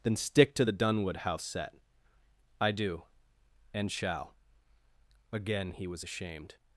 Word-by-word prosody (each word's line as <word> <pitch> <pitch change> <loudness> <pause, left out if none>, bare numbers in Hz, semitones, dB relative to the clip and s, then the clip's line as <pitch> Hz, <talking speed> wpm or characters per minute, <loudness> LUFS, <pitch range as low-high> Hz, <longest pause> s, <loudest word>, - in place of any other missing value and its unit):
"Then 115 -2 +2
stick 140 +6 +6
to 135 - +5
the 110 - +3
Dunwood 105 -4 +1
House - - -3
set." - - -6 0.9
"I 105 - +5
do, 100 -5 -3 0.7
and 100 -2 -2
shall." - - -3 1.0
Again 100 -4 -2
he 95 +1 -8
was 90 -2 -8
ashamed. 80 -4 -9
100 Hz, 135 wpm, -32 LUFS, 90-110 Hz, 1.0 s, stick